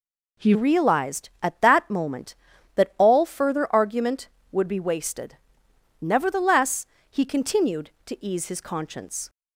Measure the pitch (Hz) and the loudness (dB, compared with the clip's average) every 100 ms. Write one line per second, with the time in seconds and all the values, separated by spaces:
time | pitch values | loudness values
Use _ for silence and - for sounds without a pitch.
0 | _ _ _ _ 214 208 262 339 277 156 | _ _ _ _ 2 2 4 2 2 2
1 | 135 143 - _ 175 - 226 311 - 196 | -2 -10 -14 _ -6 2 4 4 2 -6
2 | 156 131 - - _ _ _ - 190 - | -4 -8 -14 -20 _ _ _ 0 0 4
3 | 208 262 330 - 277 277 294 220 214 233 | 6 6 2 -2 -2 0 0 0 0 -2
4 | 233 262 - _ _ 190 185 196 175 165 | -4 -6 -10 _ _ -4 -2 -2 -2 -4
5 | - - 127 _ _ _ _ _ _ _ | -6 -10 -14 _ _ _ _ _ _ _
6 | 160 233 370 381 370 320 262 - - _ | -2 0 0 -2 2 2 0 -6 -10 _
7 | _ - 269 285 269 427 294 160 151 _ | _ -4 -2 -2 -2 0 0 -2 -10 _
8 | - - 202 175 - 180 - 165 156 - | -16 -10 -6 -6 -6 -12 -8 -8 -8 -12
9 | 95 - - _ _ | -12 -14 -14 _ _